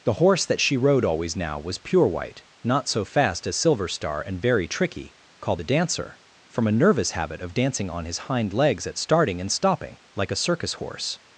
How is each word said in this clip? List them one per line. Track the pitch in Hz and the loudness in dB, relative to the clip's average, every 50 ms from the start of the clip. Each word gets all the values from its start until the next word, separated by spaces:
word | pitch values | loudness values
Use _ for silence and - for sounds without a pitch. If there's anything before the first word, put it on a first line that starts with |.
| _ | _
The | 127 107 | 0 2
horse | - 160 190 196 156 - | 6 6 6 6 4 2
that | - 120 - | -2 0 0
she | - - 143 | 2 2 2
rode | 127 123 143 143 127 107 | 4 4 4 4 4 4
always | 92 82 80 85 85 82 | 2 0 0 -2 -4 -4
now | 95 85 78 76 73 | -4 -4 -4 -4 -6
was | 73 90 95 | -6 -8 -8
pure | - - - 180 185 156 | -8 -4 2 4 4 6
white, | 104 82 71 - 60 - - - _ _ _ - | 4 2 -2 -6 -8 -12 -18 -20 _ _ _ -2
not | 117 127 143 - - | 0 0 0 0 -2
so | - 117 98 | -2 -2 -4
fast | - - 147 135 104 87 - - | 0 2 2 2 2 0 -4 -6
as | 98 90 | -4 -4
Silver | - - 165 147 104 92 | 2 2 2 2 2 0
Star | 80 - - - 80 73 76 - | -4 -4 -6 -6 -6 -4 -6 -6
and | 98 95 90 | -6 -6 -2
very | 92 123 127 104 87 | 0 2 2 2 0
tricky, | 82 - - 185 - - - 67 65 _ _ _ _ _ _ | -2 -2 -2 -2 -2 -4 -10 -12 -12 _ _ _ _ _ _
called | - 117 98 | -2 -2 -2
The | 82 - | -2 0
Dancer, | - 127 156 180 - - - - - - - _ _ _ _ _ | 0 0 0 0 0 -4 -6 -6 -10 -14 -20 _ _ _ _ _
from | _ - - 113 107 | _ -2 0 2 2
a | |
nervous | 107 113 147 208 196 131 - - | 4 4 4 4 4 4 0 -2
habit | - 95 80 78 80 - | -2 -4 -4 -4 -6 -8
of | 92 87 | -10 -4
dancing | 90 123 123 135 - - 101 90 | -2 0 0 0 -2 -4 -6 -6
on | 80 87 82 | -6 -6 -6
his | 82 85 - - | -6 -8 -10 -4
hind | - 131 123 110 98 | -2 0 0 0 0
legs | 95 113 147 151 110 - - | 2 2 2 2 2 0 -4
at | - - | -8 -6
starting | - - - 156 165 165 110 90 87 | -8 0 2 2 4 4 2 0 -2
and | 92 98 | -2 -4
stopping, | - - - 196 180 - - 64 117 - _ _ _ | -2 0 2 0 0 0 -4 -14 -14 -18 _ _ _
like | 104 98 - | -4 -2 -2
a | 101 | -2
circus | - - - 175 - - 87 - | -2 0 -2 -2 -2 -2 -6 -6
horse. | - - - - - - - - - _ - - | -8 -10 -10 -8 -8 -8 -8 -8 -10 _ -20 -20